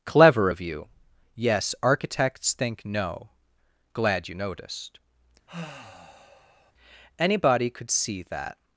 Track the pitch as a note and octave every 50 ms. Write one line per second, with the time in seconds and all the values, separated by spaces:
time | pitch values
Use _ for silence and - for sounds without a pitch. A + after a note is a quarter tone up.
0 | _ - - C#3+ D#3+ D#3+ C3 A2+ G2 F#2 F2+ - F#2 E2+ D2+ D2+ - - _ _
1 | _ _ _ _ _ _ _ A2 A2+ A#2 G#2+ G2 - - - _ - B2 C#3 -
2 | - - - - C3+ C3 - - - - - - B2+ A#2+ A2+ - - G#2+ G2+ G#2
3 | G2 E2+ E2+ - - - _ _ _ _ _ _ _ _ _ _ _ _ _ -
4 | A2+ G#2+ F#2+ F2+ F2 - F#2 F2 G2+ G2+ F2 - - - - - - - _ -
5 | _ _ _ _ _ _ _ _ _ - F3 F3 D#3+ D3+ C#3+ C3+ A#2 G#2 - -
6 | - - - - - - - - - _ _ _ _ _ _ _ - - - -
7 | - - _ - D#3+ F#3 G#3 G#3+ E3 C#3 B2 A#2+ B2 A#2+ - - A#2+ A#2 - -
8 | - - G#2 F#2 F2 _ E2 D2 C2+ - - _ _ _ _